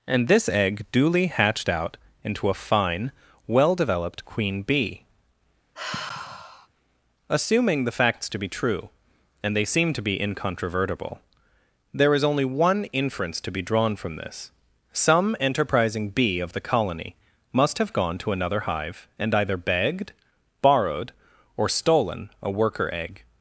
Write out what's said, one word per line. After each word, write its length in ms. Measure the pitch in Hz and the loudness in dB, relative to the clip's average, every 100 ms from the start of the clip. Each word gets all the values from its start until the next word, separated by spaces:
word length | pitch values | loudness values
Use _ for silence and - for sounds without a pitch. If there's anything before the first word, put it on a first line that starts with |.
| - | 0
And 200 | 127 120 | 0 4
this 220 | 214 - | 4 4
egg 360 | 101 98 104 101 | 2 2 0 0
duly 360 | 123 151 175 180 | 2 4 2 0
hatched 420 | - 104 - - | 2 2 2 -2
out 280 | 85 85 - - _ | -2 -4 -8 -20 _
into 260 | 110 101 104 | -8 -2 -2
a 60 | |
fine, 560 | 95 - 107 92 85 127 _ _ _ - | -2 2 2 4 -2 -6 _ _ _ 0
well 280 | 120 151 | 4 4
developed 500 | 180 139 87 85 - | 2 0 0 -2 -8
queen 360 | - - 101 98 | -8 -4 -2 -2
bee. 440 | 98 143 98 - _ _ _ _ _ _ _ - - - - - - - - - _ _ _ _ _ _ _ | -2 -2 -2 -8 _ _ _ _ _ _ _ -12 -10 -8 -8 -12 -12 -16 -20 -20 _ _ _ _ _ _ _
Assuming 560 | 151 - 226 233 147 | -2 2 2 2 0
the 80 | 120 | -2
facts 360 | - 123 - - | 2 0 0 -8
to 100 | 101 | -6
be 100 | 95 | -6
true, 420 | - 127 92 - _ _ _ _ _ | -2 -2 -2 -6 _ _ _ _ _
and 140 | 104 104 | -2 0
they 80 | |
seem 280 | 104 170 165 | 0 0 0
to 100 | 135 | 0
be 180 | 104 98 | -2 -2
incontrovertible, 1000 | 101 98 98 90 90 92 92 87 - - _ _ _ _ _ _ _ | -4 -4 -6 -4 -4 -2 -2 -4 -8 -12 _ _ _ _ _ _ _
there 220 | 135 143 | 2 4
is 100 | 143 | 4
only 200 | 147 147 | 2 2
one 400 | 135 131 175 202 202 | 0 2 2 2 -2
inference 540 | 131 135 - 87 - | -4 -4 -4 -6 -6
to 100 | - | -6
be 100 | 92 | -6
drawn 320 | 90 113 110 | 0 2 2
from 220 | 104 87 78 | -2 -8 -8
this: 340 | 80 - - _ _ _ _ | -12 -14 -18 _ _ _ _
some 440 | - - 165 202 220 | -2 4 4 4 0
enterprising 720 | 135 131 147 127 113 107 104 | -2 0 2 2 2 0 -2
bee 300 | 113 117 90 | 2 2 0
of 140 | 87 | -4
the 60 | - | -6
colony 560 | - 120 104 82 85 - _ _ _ | -2 0 0 -4 -10 -16 _ _ _
must 260 | 123 147 - | 2 2 2
have 140 | 214 | -2
gone 240 | - 87 87 | 0 -2 -2
to 160 | - | -4
another 280 | 95 87 104 | -2 -2 -2
hive 480 | 104 80 78 - - - | -2 -4 -6 -12 -20 -6
and 160 | 110 | 0
either 240 | 107 101 92 | 0 0 -2
begged, 560 | 98 90 113 185 202 - _ _ _ _ | 0 0 0 -2 -10 -14 _ _ _ _
borrowed, 500 | 135 139 92 73 120 _ _ _ _ - | 4 6 2 -2 -8 _ _ _ _ -4
or 100 | 107 | -2
stolen 640 | - - 160 95 82 95 _ | 0 4 4 2 -6 -12 _
a 80 | 107 | -6
worker 400 | 101 110 - 98 | 0 -2 0 -4
egg. 300 | 85 85 98 - _ | -4 -8 -12 -20 _